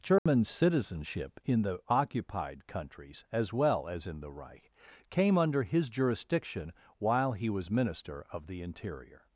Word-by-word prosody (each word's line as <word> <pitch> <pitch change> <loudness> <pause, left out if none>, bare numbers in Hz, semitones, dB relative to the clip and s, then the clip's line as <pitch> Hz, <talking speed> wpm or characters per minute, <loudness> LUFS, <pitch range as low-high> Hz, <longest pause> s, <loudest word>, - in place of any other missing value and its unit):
German 165 - +5
citizenship 110 - 0
in 120 -4 +4
the 95 -4 -2
occupied - - -1
countries 70 +1 -11
as 115 -1 -1
well 145 - +3
as 85 0 -6
in 80 -3 -8
the 75 -1 -11
Reich 70 -2 -17 0.4
came 190 +1 +5
under 155 -5 +4
his 160 +3 +1
jurisdiction 125 - -1 0.2
while 125 +5 +2
he 110 +1 -2
was 95 -4 -4
Minister 115 -5 -2
of 75 - -9
the 90 -2 -9
Interior. 85 -1 -11
115 Hz, 150 wpm, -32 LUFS, 85-140 Hz, 0.4 s, German